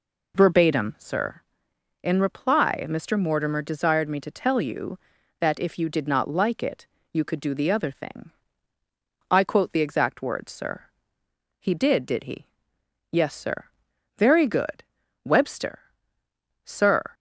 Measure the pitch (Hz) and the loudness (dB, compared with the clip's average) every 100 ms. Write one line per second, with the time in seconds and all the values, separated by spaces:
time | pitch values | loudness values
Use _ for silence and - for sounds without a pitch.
0 | _ _ _ - 190 170 165 139 104 - | _ _ _ 4 6 8 4 2 -2 -8
1 | - - - - _ _ _ _ _ _ | -8 -6 -6 -8 _ _ _ _ _ _
2 | - 190 190 - - 302 208 - 151 160 | -2 0 0 -2 0 2 2 -2 -4 -6
3 | - 214 170 151 151 151 147 156 170 156 | -2 -2 0 0 0 -4 -4 -2 0 0
4 | 151 147 147 - 254 262 135 - - 190 | 0 -6 -8 -4 -2 0 -2 -6 -8 -10
5 | _ _ _ _ 160 151 170 - 165 156 | _ _ _ _ -2 0 -4 -4 -2 -2
6 | 143 135 - 151 220 226 - - - _ | 0 0 0 0 0 -2 -6 -8 -20 _
7 | _ 156 151 151 143 139 151 214 151 - | _ -4 -4 -4 -4 -2 -2 -2 -4 -8
8 | 50 - - _ _ _ _ _ _ _ | -14 -14 -18 _ _ _ _ _ _ _
9 | _ _ _ 185 196 208 185 160 151 151 | _ _ _ 2 4 0 2 0 0 0
10 | 127 - 127 - - - - - _ _ | 0 -2 -6 -6 -8 -10 -10 -10 _ _
11 | _ _ _ _ _ _ - 165 277 240 | _ _ _ _ _ _ -4 0 2 2
12 | 127 123 - - - _ _ _ _ _ | 0 -4 -4 -12 -14 _ _ _ _ _
13 | _ 165 147 - - - - _ _ _ | _ 0 0 -2 -6 -6 -10 _ _ _
14 | _ _ 220 330 277 113 - - _ _ | _ _ 4 4 4 0 -4 -10 _ _
15 | _ _ 135 165 294 - - - _ _ | _ _ 2 2 2 -6 -10 -10 _ _
16 | _ _ _ _ _ _ - - 202 147 | _ _ _ _ _ _ -20 0 2 2
17 | - - | -2 -16